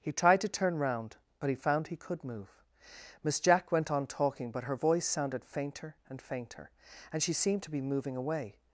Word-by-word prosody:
He 150 - -4
tried 180 +5 +7
to 215 - -1
turn 185 -3 0
round, 120 -6 -2 0.2
but 140 - -2
he 135 - +1
found 145 +4 +1
he 170 - -7
could 170 0 -8
move. 110 -7 -9 0.7
Miss 150 -2 +1
Jack 180 0 +5
went 160 -2 +2
on 140 -2 0
talking, 130 0 -1
but 125 +1 -6
her 135 +2 -3
voice 160 +5 +2
sounded 140 -5 -1
fainter 145 +2 -7
and 130 0 -12
fainter, 125 -3 -9 0.4
and 155 - -3
she 165 +3 +3
seemed 195 +5 +3
to 155 - -11
be 145 -2 -3
moving 135 0 -3
away. 130 - -4
145 Hz, 205 wpm, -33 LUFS, 130-160 Hz, 0.7 s, tried